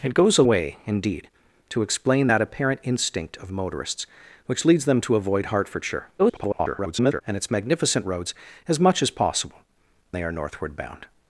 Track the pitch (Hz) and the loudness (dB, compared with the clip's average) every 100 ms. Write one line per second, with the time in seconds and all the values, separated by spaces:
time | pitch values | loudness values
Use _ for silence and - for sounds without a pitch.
0 | 135 127 196 202 127 101 76 - - 104 | 2 4 4 6 6 4 0 -8 -4 -2
1 | 101 82 - _ _ _ _ 120 104 - | -2 -4 -10 _ _ _ _ -4 -2 0
2 | 131 131 131 110 107 - 135 135 127 123 | 2 2 4 2 0 -2 -2 -2 -2 -2
3 | - 92 80 - 85 95 92 78 - - | -2 -6 -8 -14 -10 -6 -4 -6 -8 -8
4 | - - - - - 127 160 170 139 123 | -12 -16 -20 -16 -6 0 4 4 4 2
5 | - 110 98 98 98 107 98 87 - 71 | 4 0 2 0 0 -2 -2 -6 -6 -8
6 | - - 208 - 101 - 82 - 95 80 | -10 2 2 2 -4 -2 -2 -2 -4 2
7 | 127 80 - 98 - 107 110 160 147 127 | 2 0 -4 -6 -2 -2 0 0 0 0
8 | 104 90 87 - - - - 156 185 180 | -2 -4 -6 -12 -20 -16 -4 4 4 4
9 | 131 - 92 - - - _ _ _ _ | -2 0 0 0 -8 -14 _ _ _ _
10 | _ 87 85 82 76 - 78 69 60 - | _ -6 -6 -6 -8 -8 -10 -8 -12 -14
11 | - _ | -20 _